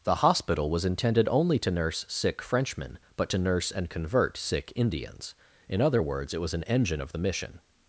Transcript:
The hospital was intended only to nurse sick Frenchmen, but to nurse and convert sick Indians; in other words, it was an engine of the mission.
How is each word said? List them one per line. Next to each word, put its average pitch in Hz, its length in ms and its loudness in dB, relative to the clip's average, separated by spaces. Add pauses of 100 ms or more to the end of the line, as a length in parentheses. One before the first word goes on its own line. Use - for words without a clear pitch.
The 92 120 2
hospital 85 540 2
was 82 140 0
intended 104 460 2
only 156 300 4
to - 100 0
nurse 82 380 -2
sick - 340 -2
Frenchmen, 120 560 -2 (180)
but 90 140 -2
to 101 80 2
nurse 90 340 2
and 87 180 -2
convert 87 460 0
sick - 400 -4
Indians; 85 600 -2 (340)
in 98 100 0
other 131 220 4
words, 69 320 -2
it 82 80 -2
was 85 120 -2
an 85 100 -2
engine 101 380 0
of 69 120 -8
the - 60 -6
mission. - 420 -4 (280)